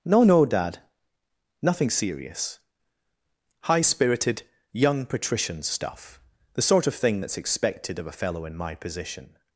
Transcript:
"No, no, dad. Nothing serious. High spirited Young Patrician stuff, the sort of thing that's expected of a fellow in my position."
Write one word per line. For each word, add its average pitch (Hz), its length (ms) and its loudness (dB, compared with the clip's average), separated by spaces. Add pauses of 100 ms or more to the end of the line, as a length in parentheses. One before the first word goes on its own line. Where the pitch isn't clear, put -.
"No, 208 200 6
no, 175 220 8
dad. 90 340 0 (800)
Nothing 160 280 0
serious. 76 680 -6 (1000)
High 165 220 2
spirited 123 640 0 (280)
Young 135 340 2
Patrician 95 580 -4
stuff, - 580 -10 (320)
the 123 80 -2
sort 180 260 2
of 131 80 -2
thing 104 260 0
that's - 180 -8
expected - 640 -4
of 82 80 -10
a 80 40 -10
fellow 85 340 -6
in 80 100 -10
my 82 200 -8
position." 80 600 -12 (180)